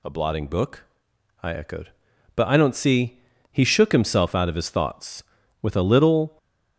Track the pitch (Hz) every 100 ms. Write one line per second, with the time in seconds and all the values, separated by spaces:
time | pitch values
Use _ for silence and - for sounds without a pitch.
0 | - 76 78 78 71 85 127 - _ _
1 | _ _ _ _ 85 82 73 80 80 _
2 | _ _ _ - 101 147 147 - 147 127
3 | 120 _ _ _ _ - 131 - 214 131
4 | 107 104 87 95 87 80 - - 71 -
5 | - - _ _ _ _ 113 101 92 123
6 | 160 160 156 _ _ _ _